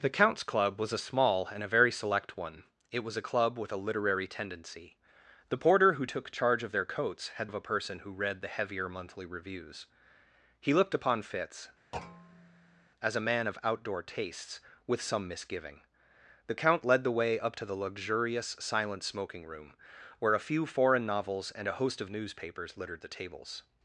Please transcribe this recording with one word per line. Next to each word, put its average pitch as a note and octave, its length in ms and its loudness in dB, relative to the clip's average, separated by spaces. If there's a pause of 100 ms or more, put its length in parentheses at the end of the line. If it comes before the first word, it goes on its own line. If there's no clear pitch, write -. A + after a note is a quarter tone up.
The C#3 80 2
Count's G#3 320 4
club G2+ 380 2
was A2 120 0
a A2 160 -4
small A2 460 4
and G#2+ 80 -6
a G#2 60 -6
very A#2 240 8
select G2+ 440 0
one. E2 280 -8 (280)
It A#2+ 120 -2
was G#2+ 140 -6
a G#2+ 100 -6
club A#2+ 320 2
with G#2 120 -6
a G2 120 -4
literary G2+ 440 0
tendency. F2 720 -10 (520)
The B2+ 100 -2
porter F#3+ 340 8
who C#3+ 140 -2
took - 240 -6
charge A#2+ 320 4
of G#2+ 80 -6
their F#2+ 160 2
coats - 500 -4
had A2 120 -4
of G#2 80 -12
a G2+ 140 -6
person G2+ 320 -2
who G2+ 120 -12
read G2 300 -2
the F#2+ 60 -6
heavier F#2+ 420 -2
monthly F2+ 380 -8
reviews. E2+ 580 -10 (760)
He C#3+ 140 2
looked F#3 220 4
upon B2 260 2
Fitz, - 480 -8 (1300)
as A2 140 0
a A2+ 60 2
man A#2 260 2
of G2+ 160 -4
outdoor A2+ 400 -2
tastes, - 560 -8 (260)
with B2 160 0
some G2+ 260 -2
misgiving. E2 540 -8 (640)
The A2+ 100 -2
Count D#3+ 300 2
led B2+ 180 6
the A#2+ 140 2
way A#2 220 2
up A2+ 160 -2
to - 100 -8
the G2+ 100 -2
luxurious G#2+ 840 -2
silent G#2+ 420 -2
smoking F#2 440 -6
room, D#2 280 -12 (460)
where G#2+ 160 4
a - 140 -4
few D#3 180 2
foreign B2+ 400 4
novels G2 420 -2
and G#2+ 180 -6
a - 120 -2
host C3 220 0
of F#2+ 100 -6
newspapers F#2+ 680 -8
littered F2 240 -8
the - 80 -14
tables. - 560 -10 (200)